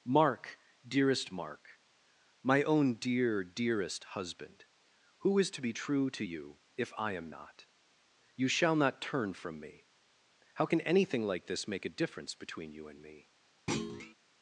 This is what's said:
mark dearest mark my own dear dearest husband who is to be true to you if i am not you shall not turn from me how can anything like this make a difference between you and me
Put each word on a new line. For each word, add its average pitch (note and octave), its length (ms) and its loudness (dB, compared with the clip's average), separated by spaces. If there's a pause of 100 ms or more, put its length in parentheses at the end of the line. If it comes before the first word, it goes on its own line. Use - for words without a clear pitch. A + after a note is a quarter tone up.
mark C3+ 520 4 (300)
dearest C3+ 440 2
mark D#2+ 480 -10 (640)
my C3+ 220 4
own D3 320 4
dear A#2+ 480 0
dearest G2+ 720 -2
husband E2+ 500 -10 (540)
who G3 180 2
is F#3+ 140 2
to - 100 -10
be A#2+ 120 -2
true C3+ 380 0
to B2 140 -6
you D#2 380 -6 (180)
if A#2+ 220 -4
i G#2+ 140 -2
am E2+ 180 -8
not D2 380 -18 (680)
you B2+ 140 0
shall D#3+ 260 4
not C#3+ 260 4
turn A2 320 -2
from D#2+ 280 -10
me D2 240 -16 (680)
how D#3+ 120 2
can E3 140 2
anything D#3 440 2
like F#2 220 -2
this - 220 -4
make G2 160 -6
a - 120 -8
difference - 380 -6
between - 380 -12
you D2+ 160 -14
and D2 120 -18
me D2+ 300 -20 (1120)